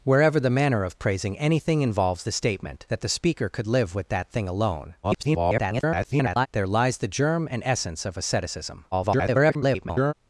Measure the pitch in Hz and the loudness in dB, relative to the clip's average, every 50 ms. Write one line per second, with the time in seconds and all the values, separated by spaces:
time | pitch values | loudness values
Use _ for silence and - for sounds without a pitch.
0 | _ 131 131 139 151 156 147 156 127 127 123 131 143 143 127 107 95 87 - _ | _ 4 4 6 4 4 4 2 2 2 2 2 2 2 2 0 0 -2 -6 _
1 | - 113 98 95 - 101 98 - 147 151 165 151 - - 160 151 139 120 101 104 | -2 -2 -2 0 -2 -4 -4 -2 0 0 0 2 2 0 0 2 2 0 2 2
2 | 95 92 90 90 - 110 - - - 123 101 - - 78 82 - - _ 117 - | 2 2 0 -2 -4 -6 -4 -2 0 -2 -2 -2 -6 -12 -12 -14 -6 _ -6 -4
3 | - 107 - - - 170 156 - 120 95 - - 110 107 117 131 117 85 87 101 | -2 -4 -4 0 0 0 0 0 -4 -4 -4 -4 -2 0 2 2 2 0 -2 -6
4 | 90 _ - 92 92 _ - 120 104 90 90 98 110 107 85 76 67 - - _ | -4 _ -4 -4 -4 _ -4 -4 -2 -2 -2 0 0 0 0 -4 -8 -14 -16 _
5 | - 98 - - - 143 156 - 85 87 87 92 107 95 104 127 139 156 165 - | -2 -2 -2 0 0 0 0 2 2 2 2 2 0 0 -2 0 0 0 0 -2
6 | - - 127 147 131 110 90 120 127 - - 110 98 95 101 113 123 131 123 - | -4 0 0 0 0 2 2 0 0 0 0 -2 0 2 2 2 2 0 0 -2
7 | - 101 90 127 139 151 165 170 160 - 127 117 - 131 127 - - 87 82 - | -6 -4 0 0 0 0 0 -2 -2 -4 -6 -4 -2 -2 -2 -2 -2 -6 -8 -6
8 | - 101 87 95 - - - 107 87 - - 82 73 - - 69 - _ 92 92 | -8 -8 -6 -6 -4 -2 -2 -2 -2 -4 -8 -10 -10 -12 -14 -16 -8 _ -2 0
9 | 92 107 101 135 127 - 120 127 147 156 151 151 131 139 123 95 - - 117 120 | 2 2 2 2 2 2 4 4 4 4 4 2 2 2 0 0 -2 -2 0 0
10 | 135 147 151 _ _ | 0 0 0 _ _